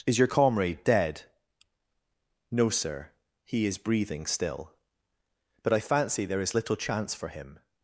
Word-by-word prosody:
Is 125 -3 +4
your 125 0 +7
comrade 115 - +2
dead?' - - +3 1.3
"'No, 120 -1 +3
sir, 105 - -2 0.3
he 115 -3 -2
is 100 -2 -1
breathing 100 -7 -2
still; - - -3 0.9
but - - +1
I 110 - +5
fancy 140 -4 0
there 95 +1 -2
is 95 +3 -1
little 115 -1 0
chance 110 -1 -3
for - - -8
him.' 70 0 -15
110 Hz, 145 wpm, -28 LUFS, 95-120 Hz, 1.3 s, your